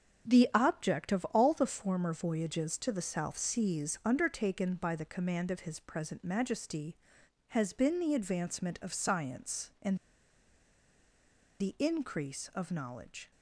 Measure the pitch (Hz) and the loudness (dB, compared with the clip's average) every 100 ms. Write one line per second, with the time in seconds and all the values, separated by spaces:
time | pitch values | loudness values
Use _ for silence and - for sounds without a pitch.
0 | _ _ 226 247 247 214 277 - - 151 | _ _ 8 8 8 6 4 2 0 0
1 | - 190 - 220 262 320 269 - 196 185 | 0 -2 2 4 6 4 0 0 -2 0
2 | 175 160 175 160 165 170 156 - - 190 | 0 -2 -2 -2 -2 -2 -4 -4 -4 -4
3 | - 170 151 - - 240 208 160 151 - | -4 -4 -4 -4 -2 0 0 0 -2 -2
4 | 214 269 339 - 202 185 180 180 175 160 | 0 2 2 0 -2 0 -2 0 -2 -4
5 | 156 - 180 175 175 180 170 151 - 165 | -6 -4 -2 -2 -2 -4 -6 -10 -8 -8
6 | 156 151 175 196 254 220 - 156 151 - | -6 -8 -4 -2 -2 -4 -4 -8 -8 -12
7 | _ - - _ _ 233 196 - 269 349 | _ -20 -20 _ _ 0 0 2 2 2
8 | 330 285 185 170 175 - 180 - 175 - | 2 0 0 -2 -2 -4 -6 -6 -8 -4
9 | - 185 135 127 - - - _ 196 190 | 0 0 -2 -8 -8 -8 -10 _ -2 -2
10 | _ _ _ _ _ _ _ _ _ _ | _ _ _ _ _ _ _ _ _ _
11 | _ _ _ _ _ _ 196 - 294 330 | _ _ _ _ _ _ -4 0 0 0
12 | 262 170 139 135 - - 175 170 127 123 | -2 -4 -6 -8 -8 -8 -4 -4 -6 -10
13 | - - - _ | -14 -16 -18 _